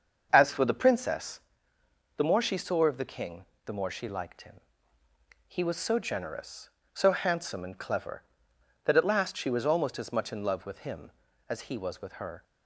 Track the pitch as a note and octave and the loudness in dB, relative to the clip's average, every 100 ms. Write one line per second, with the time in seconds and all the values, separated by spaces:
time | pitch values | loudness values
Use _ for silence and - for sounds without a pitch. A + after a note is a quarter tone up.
0 | _ _ _ C#3 C#3 - B2 A#2+ C4 A#3+ | _ _ _ 8 8 4 2 6 4 4
1 | - D2+ - - _ _ _ _ _ _ | 0 -4 -6 -14 _ _ _ _ _ _
2 | _ - D3+ G#3 A3+ F#3 - E3+ D#3+ C3 | _ -2 2 2 2 -4 -2 2 2 2
3 | B2+ - F2+ E2+ - _ - G#2 F#2+ - | -8 -6 -8 -8 -18 _ -8 -4 -4 -4
4 | A#2 F#2+ F2+ - - - _ _ _ _ | -6 -6 -8 -12 -20 -20 _ _ _ _
5 | _ _ _ - _ - E3+ E3+ - A3+ | _ _ _ -20 _ -4 -2 -2 -2 -2
6 | - G2+ E2+ - - - - _ _ - | 0 -6 -6 -10 -12 -18 -20 _ _ 4
7 | G3 F#3 F#3 E3+ - F#2 F2+ G2 - A2 | 4 4 0 -2 -4 -8 -8 -10 -2 -2
8 | - - _ _ _ _ _ _ - C#3+ | -2 -12 _ _ _ _ _ _ 4 4
9 | - G#3+ F#3 - C#3+ A#2+ C3 E3+ C#3 - | 4 0 -2 -4 -2 0 2 0 0 -4
10 | A2 A#2 - G#2+ G2+ F#2 - - D3 F2+ | -4 -4 -4 -4 -2 -2 -6 -10 -10 -10
11 | - _ _ _ _ A#2 - B2 F#2 F2 | -14 _ _ _ _ -8 -6 -6 -6 -6
12 | F#2 - F#2+ E2+ _ _ | -12 -10 -10 -10 _ _